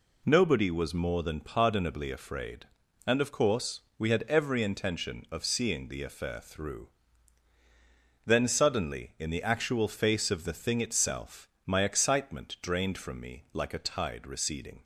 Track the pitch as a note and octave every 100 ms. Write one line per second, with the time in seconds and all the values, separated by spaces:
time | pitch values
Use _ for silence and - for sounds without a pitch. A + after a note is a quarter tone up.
0 | _ _ - D#3+ F3+ B2 G2 E2 E2 F2
1 | F2 F2 E2 D#2 - - A#2 G#2+ E2+ D2
2 | C#2 C2 - C#2 A#1 A#1+ - _ _ _
3 | - C3 C#3 - A2 A#2 - - _ _
4 | A2 A2+ - D#3 C#3+ B2+ G#2 F#2+ G2 E2
5 | - A#1+ - E2 - - A#2+ D2 C2 C2+
6 | C2+ - C#2 A1+ - - D2+ A#1 - _
7 | _ _ _ _ _ _ _ _ _ _
8 | _ _ - A#2 A#2+ - D3+ B2+ D#2 C#2
9 | A#1+ _ D#2+ E2+ F2 A2+ - B2 G#2 -
10 | A2 G#2+ - F#2 E2+ - - A#2 A2+ -
11 | - C2 G#1+ - - _ - F#2+ G2 -
12 | - C#3 - C#2 A1+ - - F2 F#2+ F2+
13 | - B1+ A#1+ C2 _ D#2 D2 - - -
14 | D2+ A#1 - C2+ - D2 G#1+ -